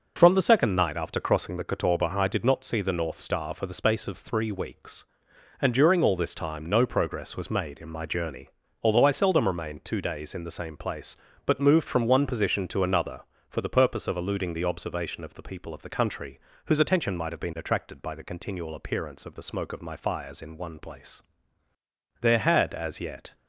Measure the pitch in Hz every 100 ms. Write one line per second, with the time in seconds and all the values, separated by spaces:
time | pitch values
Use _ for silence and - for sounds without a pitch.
0 | _ - 175 190 185 226 110 92 82 78
1 | 82 - - 104 - 87 80 98 92 85
2 | 82 95 98 107 113 131 - 113 92 87
3 | 82 - - 87 78 82 92 92 113 110
4 | - 92 - 110 110 92 76 - - -
5 | - _ _ - - _ 135 120 156 185
6 | 127 87 82 - 80 78 80 107 123 101
7 | 82 78 73 - 85 107 80 71 80 80
8 | 80 87 82 65 67 _ _ _ 110 107
9 | 139 147 196 170 107 87 80 76 - 107
10 | 90 76 78 90 85 - 82 76 95 78
11 | - - - _ - 135 143 160 - 123
12 | 117 131 143 113 101 104 92 98 92 92
13 | 82 64 - _ _ - 98 127 131 113
14 | - 87 90 101 90 82 87 87 85 85
15 | 85 - 80 - - 95 - 78 - -
16 | 117 - 69 67 _ _ - 151 147 180
17 | - 90 82 80 90 80 - 107 - 67
18 | - 76 - 90 - 95 80 78 - 107
19 | 80 71 - 78 - 98 82 85 85 78
20 | 104 82 69 76 78 80 85 78 80 73
21 | - - _ _ _ _ _ _ _ _
22 | _ _ 117 117 147 160 85 82 82 -
23 | 82 69 - _